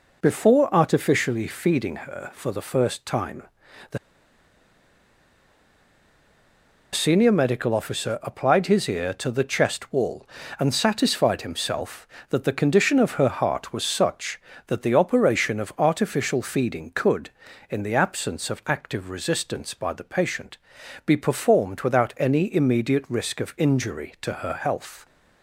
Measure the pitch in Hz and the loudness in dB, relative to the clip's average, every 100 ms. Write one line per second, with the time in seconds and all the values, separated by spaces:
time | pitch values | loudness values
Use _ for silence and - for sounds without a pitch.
0 | _ _ 151 - 220 262 285 180 156 233 | _ _ 0 4 6 6 6 4 4 2
1 | - 143 - 117 104 - 175 151 110 73 | 2 0 0 -2 -6 -2 0 0 -2 -8
2 | - - - - 131 101 - 135 120 - | -12 -12 -14 -8 -6 -6 -2 0 0 -2
3 | - 127 85 - - _ _ - - - | -4 -4 -4 -10 -18 _ _ -20 -12 -12
4 | _ _ _ _ _ _ _ _ _ _ | _ _ _ _ _ _ _ _ _ _
5 | _ _ _ _ _ _ _ _ _ _ | _ _ _ _ _ _ _ _ _ _
6 | _ _ _ _ _ _ _ _ _ - | _ _ _ _ _ _ _ _ _ -2
7 | 151 175 233 190 131 123 120 110 - - | 2 6 6 4 2 0 0 -2 -2 -6
8 | - 110 - - 131 170 185 202 - 90 | -6 -6 -8 -2 4 4 4 2 2 -2
9 | 90 - 139 120 135 - 135 - - 139 | -4 -4 -4 -2 -2 2 0 0 -4 -2
10 | 95 - - - - - 139 - 220 208 | -2 -4 -16 -18 -16 -2 0 2 0 2
11 | 254 - 123 92 - - - 73 - - | 0 2 2 2 -6 -6 -4 -4 -6 -14
12 | - - - 131 - 135 147 190 - 277 | -20 -20 -4 -2 -2 0 2 4 4 2
13 | 208 - 131 - 107 65 - 113 - - | 2 2 0 2 -2 -2 -6 -8 -6 0
14 | 185 - - - - - - 120 120 127 | 0 0 -10 -10 -16 -20 -6 -4 2 2
15 | 180 247 180 110 - 107 104 - 151 165 | 4 2 4 2 -2 -4 -6 0 0 2
16 | 208 151 - 135 - 143 117 82 78 - | -2 -2 -2 -4 -2 -2 -2 -4 -8 0
17 | 208 98 - _ - - - 107 104 117 | 0 0 -6 _ -20 -20 -8 -6 0 2
18 | 185 - - 85 - 104 - 147 - 104 | 2 -2 -6 -6 -8 -6 -2 -4 -4 -8
19 | 92 92 - 160 - - - - 87 82 | -8 -6 -2 -4 -4 -8 -10 -6 -6 -6
20 | - - 180 - - - _ - - - | -6 -4 -2 -4 -12 -20 _ -20 -20 -8
21 | - 151 - 139 - 208 95 98 131 127 | 0 2 2 0 4 4 4 -2 2 2
22 | 117 - 135 147 180 170 139 120 117 139 | 2 0 2 2 2 2 2 2 2 0
23 | 139 117 - - 101 - 151 135 117 76 | 0 -4 -4 -6 -6 0 2 2 0 -8
24 | 73 - - - 92 - 143 117 - - | -12 -8 -8 -6 -6 -2 -2 -2 -6 -20
25 | - _ _ _ | -20 _ _ _